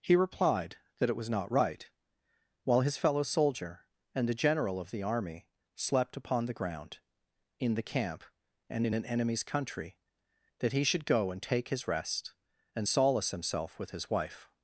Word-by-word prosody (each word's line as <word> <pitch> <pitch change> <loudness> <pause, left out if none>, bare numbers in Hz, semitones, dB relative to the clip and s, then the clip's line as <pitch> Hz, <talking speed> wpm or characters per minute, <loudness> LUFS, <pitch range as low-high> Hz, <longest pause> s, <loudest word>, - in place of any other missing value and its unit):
He 175 - +7
replied, 185 +1 +2 0.2
that - - +2
it - - +1
was 115 -1 -6
not 105 -5 -1
right, - - +2 0.7
while 125 0 +5
his 145 +2 +1
fellow 145 0 +3
soldier, 125 - 0 0.3
and 125 -3 +1
the 120 - 0
general 150 -8 +2
of 90 +1 -9
the 105 -4 -5
army, 100 -6 -3 0.3
slept 130 0 +1
upon 125 -3 -1
the 120 - -3
ground, 85 -8 -7 0.6
in 115 -3 +1
the 115 - -2
camp, - - -3 0.5
and 115 +1 0
in 110 -1 +1
an 110 0 0
enemy's 115 -1 0
country, 145 -3 -4 0.6
that - - +1
he 140 +1 +3
should 160 +2 +3
go 105 -9 +3
and 95 +1 -8
take 125 -1 -1
his 130 -1 -3
rest, - - -2 0.4
and 105 -2 -2
solace 135 +4 +4
himself 85 -4 -3
with - - -7
his - - -7
wife. - - -3
120 Hz, 175 wpm, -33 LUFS, 110-135 Hz, 0.7 s, He